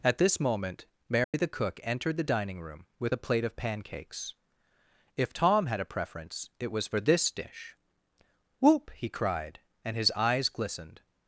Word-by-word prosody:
At 125 -1 +4
this 185 +2 +5
moment 105 - -2 0.2
Mary 125 +5 +2
the 175 - +1
cook 110 - -4
entered 125 +8 -1
the 165 - +1
dining 105 - -1
room 80 +1 -13
with 120 0 -1
a 130 - +2
plate 115 +1 0
of 115 - -3
pancakes. 110 -4 -6 0.8
If - - 0
Tom 185 +3 +5
had 110 -5 -2
a - - -2
preference, - - -7
it 120 -1 -4
was 110 -2 -1
for 105 - -1
this 165 - +5
dish. 460 0 -11 0.8
"Whoop!" 295 +1 +7
he 115 - -5
cried, - - -3 0.3
and 115 0 -4
his 110 -1 +5
eyes 120 +4 +3
glistened. 90 -7 -7
115 Hz, 170 wpm, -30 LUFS, 105-155 Hz, 0.8 s, Whoop